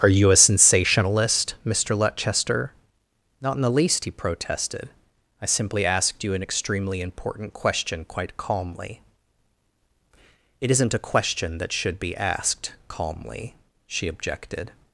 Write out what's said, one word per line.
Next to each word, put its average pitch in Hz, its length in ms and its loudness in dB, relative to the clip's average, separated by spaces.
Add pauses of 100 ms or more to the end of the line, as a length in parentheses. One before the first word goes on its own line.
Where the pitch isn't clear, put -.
Are 101 60 8
you 98 220 6
a 95 40 8
sensationalist, 101 1160 4 (100)
Mister 110 300 0
Lutchester?" 110 800 0 (680)
"Not 135 160 -4
in 135 60 -2
the 127 80 2
least," 151 360 2
he 90 60 -6
protested. - 760 -6 (500)
"I 107 60 -10
simply 101 400 0
asked 92 380 0
you 98 100 0
an 95 80 -2
extremely 95 600 -4
important 104 500 -8
question - 540 -2
quite - 320 -8
calmly." 92 640 -6 (1600)
"It 131 100 0
isn't 127 220 4
a 110 120 -2
question 85 520 0
that - 160 -6
should 95 260 -4
be 87 160 -4
asked - 600 -4 (120)
calmly," - 680 -8 (280)
she - 220 -4
objected. - 640 -8 (220)